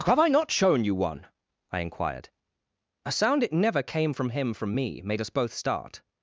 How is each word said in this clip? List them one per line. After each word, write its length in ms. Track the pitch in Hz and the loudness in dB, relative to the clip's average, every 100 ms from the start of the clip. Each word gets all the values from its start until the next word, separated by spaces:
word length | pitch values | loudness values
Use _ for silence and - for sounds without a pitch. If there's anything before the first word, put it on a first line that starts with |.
"Have 140 | - 262 | 4 4
I 80 | 330 | 6
not 220 | 277 320 | 4 2
shown 320 | - 190 135 | 2 4 4
you 120 | 104 | 2
one?" 320 | 95 87 73 - _ _ _ _ | 0 -2 -4 -14 _ _ _ _
I 80 | 90 | -6
inquired. 500 | 85 - 80 65 - _ _ _ _ _ _ _ | -6 -4 -4 -4 -14 _ _ _ _ _ _ _
A 60 | 117 | -6
sound 320 | - 220 285 | 0 2 2
it 100 | 240 | 2
never 280 | 160 214 165 | 2 2 0
came 300 | - 160 156 | -2 -2 -2
from 160 | 143 127 | 0 -4
him 240 | 127 127 | -2 -4
from 240 | 110 104 | -2 -2
me 260 | 113 123 67 | -2 -4 -6
made 200 | 95 107 | -4 -4
us 80 | 110 | -2
both 240 | - 120 | -2 -2
start. 480 | - 135 98 - - _ _ | -2 -4 -4 -6 -20 _ _